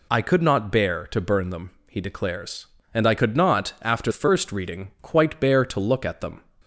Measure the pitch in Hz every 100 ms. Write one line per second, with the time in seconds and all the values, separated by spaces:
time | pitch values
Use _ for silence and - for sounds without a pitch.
0 | _ 117 - 180 165 139 107 110 98 85
1 | - 113 92 101 90 87 87 _ _ 104
2 | 95 - 95 90 87 - - _ _ 113
3 | 110 110 113 123 185 104 98 - 113 117
4 | - - 147 185 - 101 90 87 95 _
5 | - 160 156 - 135 135 127 - 101 127
6 | 87 - 85 82 _ _